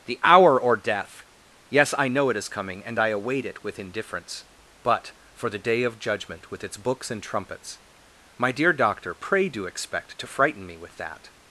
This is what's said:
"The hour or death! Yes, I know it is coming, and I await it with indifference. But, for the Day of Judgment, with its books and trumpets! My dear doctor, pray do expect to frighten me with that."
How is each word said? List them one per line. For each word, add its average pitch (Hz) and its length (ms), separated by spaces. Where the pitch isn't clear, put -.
"The 120 180
hour 165 360
or 120 180
death! 104 480
Yes, 143 280
I 139 100
know 135 220
it 110 80
is 101 120
coming, 95 340
and 117 160
I 110 100
await 113 360
it - 180
with 104 160
indifference. 92 680
But, 113 300
for - 160
the 104 100
Day 117 240
of 113 160
Judgment, 101 520
with 95 120
its 101 140
books 120 340
and 107 100
trumpets! - 580
My 123 140
dear 151 220
doctor, 104 400
pray 196 360
do 110 160
expect - 540
to 120 80
frighten 135 380
me 87 120
with 82 200
that." 78 340